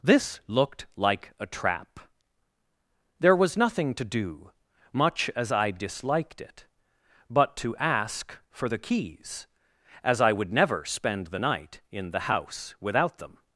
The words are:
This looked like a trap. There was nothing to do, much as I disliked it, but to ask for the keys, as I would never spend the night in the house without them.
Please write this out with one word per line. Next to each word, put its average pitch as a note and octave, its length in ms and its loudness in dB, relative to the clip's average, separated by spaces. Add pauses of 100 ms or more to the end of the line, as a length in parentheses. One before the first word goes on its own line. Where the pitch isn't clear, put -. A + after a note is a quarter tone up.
This A#3+ 440 4
looked B2+ 480 0
like G2+ 440 2
a G#2 60 -6
trap. - 540 -4 (1200)
There F3+ 160 8
was F3+ 200 2
nothing F#3+ 380 0
to B2+ 120 -4
do, F#2+ 460 -6 (400)
much D3 440 0
as A#2+ 160 -2
I G#2+ 180 2
disliked B2 720 -4
it, - 240 -18 (640)
but C3+ 280 4
to A#2 200 -4
ask A#2 580 -2 (140)
for - 180 -6
the A2+ 120 -2
keys, - 680 -6 (560)
as B2 200 2
I A2 100 6
would G2 220 -2
never B2 320 2
spend G2 420 -4
the F#2 120 -8
night G2+ 440 -4 (100)
in F#2+ 200 -8
the F#2 200 -4
house - 480 -4
without A#2+ 380 -2
them. - 220 -18 (160)